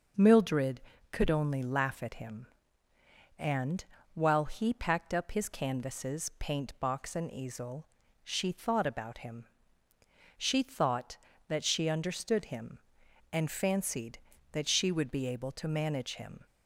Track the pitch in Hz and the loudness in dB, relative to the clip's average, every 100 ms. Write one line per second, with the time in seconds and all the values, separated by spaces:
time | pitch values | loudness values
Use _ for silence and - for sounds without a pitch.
0 | _ - 208 226 180 151 135 131 - - | _ 6 10 10 8 2 2 -2 -10 -20
1 | - - 208 156 147 135 123 135 135 - | -14 2 4 4 2 0 0 0 0 -2
2 | 117 - 113 110 123 _ _ _ _ _ | -10 -8 -10 -12 -16 _ _ _ _ _
3 | _ - - - 151 139 131 180 - - | _ -20 -20 -6 -2 0 0 -4 -8 -20
4 | - - 160 151 147 - 220 247 - 170 | -16 0 4 4 2 -2 -2 0 0 0
5 | - 175 - 208 - - 135 131 131 - | 0 -2 0 -4 -4 -4 -2 -2 -4 -6
6 | 131 151 - - - 143 131 - 131 135 | -6 -6 -6 -6 -4 -2 -4 -4 -4 -2
7 | - 170 - - 131 - 123 139 - _ | -4 -6 -6 -6 -8 -8 -10 -10 -14 _
8 | _ _ - - 185 - - 226 147 117 | _ _ -6 -2 -2 -2 0 2 2 -2
9 | 113 - 117 117 113 _ _ _ _ _ | -8 -10 -12 -12 -16 _ _ _ _ _
10 | _ _ - - - 262 254 - 143 123 | _ _ -20 -6 0 2 0 0 2 2
11 | - - - - _ 151 - - 160 160 | -4 -20 -20 -20 _ -2 0 2 2 0
12 | 170 - - 220 - 117 117 - _ _ | -2 -6 0 -2 0 -10 -10 -16 _ _
13 | - - _ 165 156 - 190 196 - 135 | -20 -20 _ -2 -2 0 2 2 -2 -6
14 | 117 - - - _ 156 151 - 185 160 | -8 -14 -20 -20 _ -4 0 2 2 2
15 | 139 143 127 123 131 - 160 156 156 143 | 0 -2 -4 -4 -6 -6 -2 0 0 -2
16 | 120 - 107 - - _ | -4 -10 -12 -14 -20 _